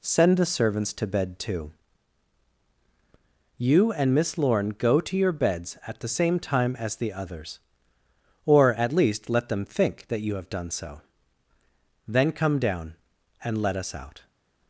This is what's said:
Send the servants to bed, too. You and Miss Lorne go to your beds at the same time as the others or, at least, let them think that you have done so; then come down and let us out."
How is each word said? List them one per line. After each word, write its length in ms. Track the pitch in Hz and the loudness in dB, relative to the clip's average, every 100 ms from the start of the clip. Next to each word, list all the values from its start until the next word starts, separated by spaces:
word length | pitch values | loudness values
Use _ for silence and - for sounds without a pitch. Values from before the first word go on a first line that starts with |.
Send 360 | - - 170 180 | -2 4 4 4
the 100 | 175 | 0
servants 460 | - 113 104 104 | 2 0 0 -6
to 120 | - | -6
bed, 320 | 101 98 92 90 | -4 -2 -4 -6
too. 340 | - 90 76 _ _ _ _ _ _ _ _ _ _ _ _ _ _ _ _ _ _ _ | -6 -6 -8 _ _ _ _ _ _ _ _ _ _ _ _ _ _ _ _ _ _ _
You 340 | 123 156 226 | 2 4 4
and 240 | 160 135 | 0 2
Miss 200 | 135 165 | 2 0
Lorne 340 | - 139 110 101 | 0 2 2 0
go 300 | 104 117 143 | 0 2 2
to 160 | - | 2
your 160 | 190 190 | 0 0
beds 460 | 156 117 85 87 - - | 0 -2 -2 -10 -14 -14
at 120 | - | -10
the 80 | 120 | -8
same 320 | - 170 175 | -2 0 0
time 360 | - 135 123 127 | -2 0 0 -2
as 180 | 110 | -8
the 180 | - 113 | -4 -6
others 460 | 95 95 85 76 - _ _ _ _ _ _ _ _ | -6 -8 -10 -12 -18 _ _ _ _ _ _ _ _
or, 300 | - 147 131 | 4 6 6
at 220 | 110 117 | 4 0
least, 340 | 160 131 104 - | 4 2 2 -2
let 220 | 120 - | -2 0
them 160 | 101 101 | -4 -4
think 400 | - 160 82 - | 0 0 -2 -8
that 140 | 113 | -6
you 140 | 107 98 | -4 -6
have 120 | 87 | -6
done 220 | 95 87 | -8 -6
so; 320 | - 78 73 _ _ _ _ _ _ _ _ _ _ - | -10 -10 -14 _ _ _ _ _ _ _ _ _ _ -2
then 240 | 117 147 | 0 0
come 260 | 156 156 143 | 0 0 2
down 380 | 120 90 80 80 _ _ _ _ | 0 -2 -8 -16 _ _ _ _
and 180 | 117 110 | -6 -2
let 140 | 104 95 | -2 -2
us 180 | 90 | -6
out." 280 | 80 67 - _ _ _ _ | -12 -14 -18 _ _ _ _